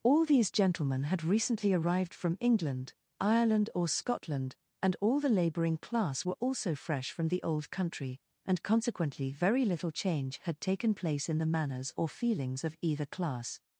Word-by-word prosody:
All 290 +7 +6
these 265 -10 +5
gentlemen 155 -10 +1
had 165 +3 -1
recently 210 +3 +2
arrived 175 +1 +1
from 175 +1 -2
England, 160 - +1 0.2
Ireland, 220 0 +4
or 175 -1 +1
Scotland, 145 - -2 0.3
and 190 -1 +2
all 230 +8 +3
the 290 -1 +1
labouring 165 -5 +2
class 175 - -2
were 180 0 -2
also 245 -9 0
fresh 140 -2 -3
from 165 -1 -1
the 180 +2 -1
old 150 -2 -2
country 140 -8 -4 0.2
and 185 -3 +1
consequently 185 - 0
very 195 - +2
little 175 -3 -1
change 150 -6 -2
had 165 -3 -4
taken 210 +4 +1
place 165 -6 -2
in 155 - +1
the 160 - 0
manners 140 -5 -1
or 165 - -1
feelings 140 - -2
of 160 -1 -3
either 150 -3 0
class. 140 -8 -5
170 Hz, 170 wpm, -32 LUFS, 150-210 Hz, 0.3 s, All